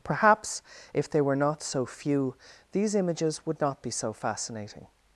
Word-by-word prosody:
Perhaps, 215 0 +5 0.3
if - - 0
they 155 - +3
were 140 -1 +3
not 145 +2 +1
so 130 -3 -1
few, 140 0 -1 0.4
these 210 +3 +1
images 165 -4 0
would 160 -2 -4
not 140 -1 0
be 120 - -7
so 110 -1 -2
fascinating. 105 0 -6
145 Hz, 165 wpm, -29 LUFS, 130-165 Hz, 0.4 s, Perhaps